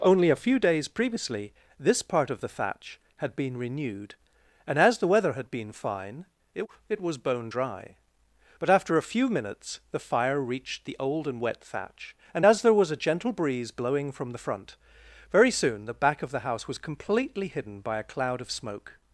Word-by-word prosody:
Only 185 -4 +8
a - - +5
few 255 +2 +3
days 160 - +3
previously 140 - -3 0.3
this - - +4
part - - +1
of - - -6
the - - -4
thatch - - -6 0.2
had - - -5
been 135 -3 -3
renewed, 120 -5 -6 0.5
and - - -1
as 230 0 +8
the - - +1
weather 210 +4 +5
had 130 - -9
been 110 -5 -7
fine 100 - -7 0.3
it - - -4 0.2
it 210 -1 -2
was 170 -6 -4
bone 120 -1 -3
dry. 125 +3 -5 0.6
But 165 - -5
after 180 -4 +6
a - - -3
few 245 +3 +2
minutes 115 - -5
the - - -2
fire 130 +4 +1
reached 130 0 -5
the - - -9
old 145 +3 -2
and 125 -4 -4
wet 115 -2 -3
thatch, - - -10 0.2
and 180 +4 +5
as 215 +1 +9
there 225 -2 +8
was 195 -6 +5
a 155 - -2
gentle 170 - 0
breeze 130 - -2
blowing 140 +3 -2
from 135 -3 -8
the 120 - -10
front, - - -7 0.6
very 245 0 +8
soon 105 - 0
the 120 +1 -8
back 140 +3 +2
of 140 - -6
the 135 - -2
house 115 -3 -4
was - - -6
completely 200 - -2
hidden 115 - -8
by 110 +2 -4
a 110 - -9
cloud 125 -2 -2
of 125 - -11
smoke. 105 -4 -8
140 Hz, 200 wpm, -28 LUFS, 120-185 Hz, 0.6 s, as